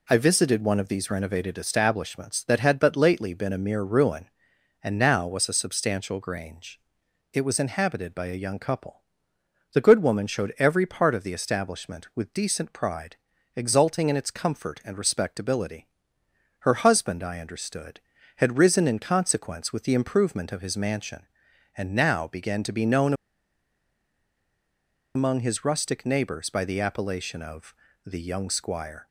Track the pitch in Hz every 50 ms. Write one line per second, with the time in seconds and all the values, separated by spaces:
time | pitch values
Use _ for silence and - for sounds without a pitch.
0 | _ - 127 113 120 160 180 - 180 135 120 107 107 107 104 101 95 - 104 95
1 | 92 - 104 95 101 92 98 92 92 98 87 85 82 - - 117 107 110 110 101
2 | 82 - - - 90 - - - - - 120 113 117 143 143 135 - 143 - 143
3 | 147 170 175 - 110 95 87 92 101 98 95 92 95 101 107 107 101 95 107 131
4 | 147 110 78 76 87 _ _ _ _ _ _ _ _ _ _ _ - 101 101 101
5 | 123 143 139 95 87 87 92 95 - - 98 - - 95 - - - 110 98 95
6 | - - 95 95 - 92 90 85 82 82 85 85 - - - _ _ _ _ _
7 | _ _ _ _ _ _ - 143 135 135 123 - 143 123 - - 196 185 - 98
8 | 90 85 - - 90 90 90 95 98 95 98 95 - - 131 - - 85 _ _
9 | _ _ _ _ _ _ _ _ _ _ _ _ _ _ - 139 - 214 226 226
10 | 170 131 104 104 101 104 - - 101 98 - - 135 143 156 185 185 180 - -
11 | 175 160 123 98 95 98 87 85 - - 113 98 98 90 87 - - - 90 82
12 | - - _ - 104 - _ 190 208 196 - - 165 - _ - - 101 82 82
13 | 80 85 - _ _ _ _ _ _ _ _ 127 120 120 117 135 156 160 - -
14 | 160 151 143 139 - - _ - - 175 147 - - 80 76 - _ 101 98 98
15 | 98 - - - 98 90 _ - 95 113 131 123 95 78 80 80 _ _ _ _
16 | _ _ _ _ _ _ _ _ _ _ _ _ - 131 123 - - 233 226 -
17 | - - 87 85 92 87 87 87 82 82 87 - - - - 82 80 80 - -
18 | _ _ _ _ - - _ - 135 123 120 131 175 185 - 196 175 139 113 107
19 | - - 180 185 180 - - - - - 85 85 - - - 113 - - 131 123
20 | 123 - - 202 202 170 - 101 85 - 101 90 95 95 98 104 101 104 107 104
21 | - - - - _ _ _ _ _ _ _ _ _ _ _ - 95 92 95 117
22 | 147 165 120 82 82 80 - 92 - 110 101 104 104 - 101 110 113 113 123 135
23 | 139 143 143 - _ _ _ _ _ _ _ _ _ _ _ _ _ _ _ _
24 | _ _ _ _ _ _ _ _ _ _ _ _ _ _ _ _ _ _ _ _
25 | _ _ _ 131 135 131 131 127 117 127 110 - - 147 151 - - - 135 -
26 | - 123 135 139 127 - 78 78 - - - 101 92 92 92 98 104 101 - -
27 | 101 98 92 90 - - - 87 80 78 78 80 - - _ _ _ _ _ _
28 | _ 101 95 87 82 87 87 98 98 90 - - - - 92 82 78 78 76 -
29 | - _